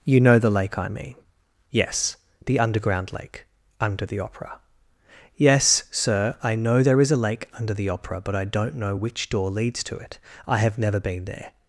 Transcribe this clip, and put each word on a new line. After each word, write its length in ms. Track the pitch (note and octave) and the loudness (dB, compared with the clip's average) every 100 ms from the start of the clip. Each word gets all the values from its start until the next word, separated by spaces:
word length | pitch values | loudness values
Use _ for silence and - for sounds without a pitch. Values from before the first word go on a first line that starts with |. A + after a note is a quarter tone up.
You 160 | - C3 | 4 6
know 200 | B2+ A#2 | 8 6
the 100 | A2 | 6
lake 280 | G2+ G2 - | 0 -2 -4
I 120 | G2 | -6
mean?... 260 | G2 - - _ _ _ _ _ | -8 -12 -16 _ _ _ _ _
Yes, 480 | A#2 F#2 - - - _ _ | -2 -2 -2 -6 -8 _ _
the 140 | - B2+ | -2 0
underground 540 | A2+ A2 G#2+ F#2 F#2+ | 2 0 0 -2 -4
lake... 320 | - - - - _ _ _ | -10 -14 -18 -20 _ _ _
under 260 | G#2+ G2 | -4 -2
the 140 | G#2 G2+ | -6 -6
Opera." 400 | G2+ - - - _ _ _ _ _ - - | -8 -10 -16 -16 _ _ _ _ _ -20 -20
"Yes, 480 | - D3 C#3 - - - | 2 4 6 4 0 -2
sir, 440 | - - G2+ G#2+ - | -4 0 0 0 -2
I 120 | A#2+ | -4
know 280 | A2+ A2+ B2 | 0 2 4
there 180 | C3 C3 | 6 6
is 100 | C#3 | 4
a 40 | |
lake 320 | C#3 A2 A2 - | 2 0 -4 -10
under 200 | - A2 | -8 -4
the 160 | G2+ G2 | -2 -2
Opera, 320 | F2+ - F2+ | -4 -8 -8
but 140 | G2 | -4
I 100 | G2 | -4
don't 300 | G2 G#2 A2+ | -2 -2 -2
know 200 | D3 G2+ | -4 -4
which 360 | G2 A2+ - - | -4 -4 -6 -4
door 200 | A2 F#2+ | -2 -2
leads 340 | G2+ A#2 - | 0 -2 -4
to 120 | - - | -10 -10
it. 220 | - - - - - | -12 -20 -20 -18 -4
I 120 | A2+ | 0
have 200 | A2 G#2+ | 0 0
never 220 | G#2+ G2+ | -2 0
been 260 | G2+ F2+ F2+ | -4 -6 -8
there!" 260 | - - _ | -12 -14 _